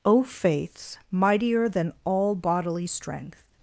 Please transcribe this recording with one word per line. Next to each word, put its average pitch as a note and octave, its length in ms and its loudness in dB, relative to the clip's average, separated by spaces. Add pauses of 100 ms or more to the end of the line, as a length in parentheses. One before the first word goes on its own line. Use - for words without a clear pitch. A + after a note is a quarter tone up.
O A#3 200 6
faiths - 720 -2 (140)
mightier G#3+ 580 2
than E3+ 240 -2 (120)
all F#3+ 280 0
bodily F3 540 -2
strength D3 580 -10 (200)